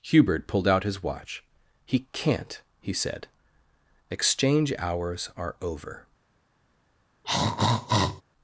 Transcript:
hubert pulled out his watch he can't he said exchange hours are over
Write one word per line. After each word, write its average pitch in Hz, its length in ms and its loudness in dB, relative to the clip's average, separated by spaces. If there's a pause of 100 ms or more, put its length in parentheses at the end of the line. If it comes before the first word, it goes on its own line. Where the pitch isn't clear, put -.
hubert 98 440 6
pulled 95 200 2
out 95 160 4
his 98 200 -4
watch - 400 -8 (420)
he - 260 -2
can't - 500 -4 (180)
he - 120 -8
said - 360 -6 (800)
exchange 139 720 2
hours 87 580 -4
are 87 240 -8
over - 460 -10 (2250)